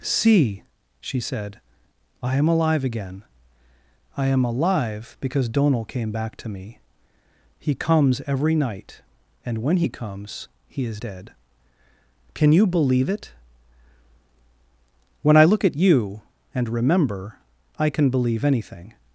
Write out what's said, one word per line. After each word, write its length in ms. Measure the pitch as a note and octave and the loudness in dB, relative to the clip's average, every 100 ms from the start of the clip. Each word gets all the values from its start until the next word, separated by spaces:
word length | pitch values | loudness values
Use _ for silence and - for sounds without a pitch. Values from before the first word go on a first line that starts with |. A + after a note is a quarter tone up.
"See!" 600 | - - A3+ G#3+ A#2+ G2 _ _ _ _ | -4 0 4 4 2 -2 _ _ _ _
she 200 | - B2+ | -8 -6
said, 400 | - A#2 G#2 G#2 _ _ _ _ _ _ | -6 -8 -8 -12 _ _ _ _ _ _
"I 120 | B2 | -4
am 120 | C3+ D#3 | 0 2
alive 360 | E3 D#3+ D#3 | 2 0 0
again. 400 | C3 A2+ F#2+ F#2+ - _ _ _ _ _ _ _ _ - | -2 -6 -8 -12 -18 _ _ _ _ _ _ _ _ -4
I 100 | C3+ | 0
am 160 | C3 | 0
alive 720 | B2 A#2+ E3+ F3+ A#2 G#2+ A2+ - | 0 0 0 0 -2 -6 -12 -8
because 260 | C3 C#3+ A#2+ | -4 -2 0
Donal 380 | B2 D3 B2 | 2 2 0
came 260 | A2 B2+ A2 | -2 -6 -4
back 240 | G#2+ A2 - | -4 -6 -8
to 120 | A2+ | -10
me. 300 | G2 G2 - _ _ _ _ _ _ _ _ | -10 -12 -16 _ _ _ _ _ _ _ _
He 160 | - | -6
comes 460 | C3+ - D#3+ C#3 B2+ | -4 0 4 4 2
every 300 | C#3 C3+ D#3 | -2 -2 0
night 460 | D#3+ C3 G2 - - _ _ _ _ | 0 -2 -6 -14 -20 _ _ _ _
and 140 | - A2+ | -6 -4
when 180 | B2 F3+ | 0 0
he 120 | D3 | -2
comes 580 | - A2 G2 G#2 - - _ _ | -4 -10 -10 -12 -14 -16 _ _
he 180 | - | -6
is 160 | A#2+ G#2+ | -6 -6
dead. 320 | A2+ F#2 G#2 _ _ _ _ _ _ _ _ _ _ | -10 -10 -16 _ _ _ _ _ _ _ _ _ _
Can 180 | - D3+ | 2 4
you 140 | D#3+ G#3 | 6 4
believe 440 | E3+ C#3 C3 C3+ | 2 2 2 0
it?" 240 | G#3 - - _ _ _ _ _ _ _ _ _ _ _ _ _ _ _ _ _ _ | -4 -10 -20 _ _ _ _ _ _ _ _ _ _ _ _ _ _ _ _ _ _
"When 160 | D3 D3+ | 4 6
I 60 | |
look 200 | D#3+ G#3 | 6 4
at 120 | G#3 C3+ | 0 2
you 460 | F#3+ C#3 G#2 G#2 _ _ _ | 4 4 2 -10 _ _ _
and 160 | B2+ A2+ | -4 -2
remember, 680 | A#2 B2 F#3 C3+ G2 G2+ - _ _ _ - | 0 2 2 0 -2 -8 -14 _ _ _ -2
I 120 | D#3 | -2
can 200 | - C#3 | 2 0
believe 340 | B2+ A#2+ A2+ | 2 0 0
anything. 500 | C#3+ C3 - F#2 G2+ _ _ | 0 0 -2 -14 -16 _ _